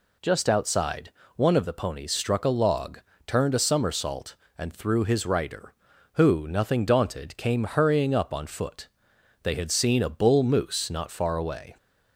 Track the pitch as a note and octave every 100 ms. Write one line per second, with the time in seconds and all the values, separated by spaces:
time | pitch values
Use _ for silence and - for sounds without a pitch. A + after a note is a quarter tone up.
0 | _ _ - F3+ - G#2 - G2 D2+ C#2
1 | D#2 _ - - D3 E3+ E2+ - F#2+ C#2+
2 | D2 - - G2+ C3+ A#2+ A2 D#2+ C2 -
3 | _ _ - A#2+ C#3 C3 - D3+ G2 -
4 | D#2 C2+ - - _ - E2 - G#2+ A2+
5 | G#2 A#2 F2+ F2+ D2+ - - _ _ _
6 | _ - D#3+ E2 D#2 F#2 G#2+ B2+ G2+ B2
7 | G#2+ - E2 - A#2+ A#2+ A2 - D#3 D3+
8 | C#3 C3 - D2 D2+ - - - - _
9 | _ _ _ _ F2 E2+ E2 - B2 B2
10 | D#2+ D2 A2 C#3 B2+ C3+ - - - E2
11 | - - E2+ E2 D#2+ C#2+ - - _ _
12 | _